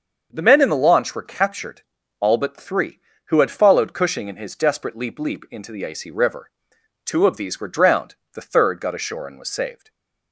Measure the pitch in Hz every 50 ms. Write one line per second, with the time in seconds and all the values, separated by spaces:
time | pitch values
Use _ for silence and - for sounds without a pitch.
0 | _ _ _ _ _ _ 113 139 165 214 269 294 285 214 156 131 135 160 175 135
1 | 120 - - 117 - - - - 190 202 - - - 82 - _ _ _ _ _
2 | _ _ _ _ 104 107 113 117 139 139 _ - - - 185 196 143 82 - _
3 | _ _ _ _ _ _ 160 156 139 131 - - 208 202 185 131 113 110 _ -
4 | 180 165 - 131 104 101 92 98 107 95 - _ 156 151 135 - - 127 - 113
5 | 123 120 - - 151 147 101 87 - _ 120 107 101 - 110 101 90 80 78 -
6 | - 85 78 101 120 113 - 67 - _ _ _ _ _ _ _ _ _ _ _
7 | _ - - 160 190 190 - - 104 92 - - 107 92 - 147 180 180 131 85
8 | 57 - - _ _ _ _ - - _ - 170 127 95 92 87 - 92 87 82
9 | - - 98 80 73 69 67 65 - - - - 98 73 - _ _ _ _ _
10 | _ _ _ _ _ _